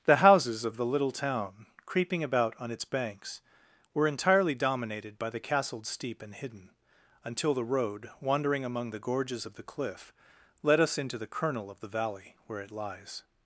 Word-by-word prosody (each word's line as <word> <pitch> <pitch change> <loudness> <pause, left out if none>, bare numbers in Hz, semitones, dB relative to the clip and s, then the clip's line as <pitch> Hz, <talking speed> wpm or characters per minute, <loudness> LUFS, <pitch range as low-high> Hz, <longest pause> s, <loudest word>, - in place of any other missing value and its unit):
The 150 - +10
houses 145 - +8
of 115 0 -4
the 120 - -1
little 140 +2 +1
town, 110 -7 -4 0.2
creeping 180 -2 0
about 120 -5 +2
on 120 -1 -7
its 115 - -5
banks, 115 -7 -5 0.5
were 150 +1 +4
entirely 175 +2 +4
dominated 110 -5 -2
by 115 - -3
the 115 0 -6
castled 135 -5 -2
steep 115 -1 -6
and 105 -1 -14
hidden 100 -4 -12 0.5
until 120 +6 0
the 125 -3 -2
road, 115 -4 -2
wandering 140 0 +1
among 120 -1 -4
the 110 -1 -8
gorges 125 0 -3
of - - -12
the - - -15
cliff, - - -7 0.5
led 150 +1 +6
us 165 0 +4
into 130 -4 -4
the 110 - -8
kernel 120 -11 -3
of 100 - -16
the 110 - -10
valley 110 -1 -5
where 105 -3 -7
it 100 +2 -14
lies. 100 -2 -9
120 Hz, 185 wpm, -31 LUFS, 110-140 Hz, 0.5 s, The